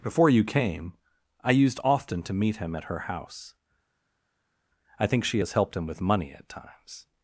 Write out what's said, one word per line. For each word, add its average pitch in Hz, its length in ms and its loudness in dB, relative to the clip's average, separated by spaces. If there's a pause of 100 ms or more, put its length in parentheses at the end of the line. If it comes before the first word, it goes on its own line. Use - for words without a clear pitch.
Before 156 300 4
you 113 120 6
came 90 500 -2 (500)
I 123 80 2
used 135 320 4
often 131 400 -2
to - 100 -6
meet 104 240 0
him 82 180 -6
at 78 120 -8
her 85 140 -6
house. - 540 -12 (1500)
I 107 80 2
think 120 160 0
she 110 160 -2
has 95 160 -2
helped 101 240 0
him 82 100 -4
with 80 140 -10
money 92 320 0
at - 160 -20
times." - 580 -20 (160)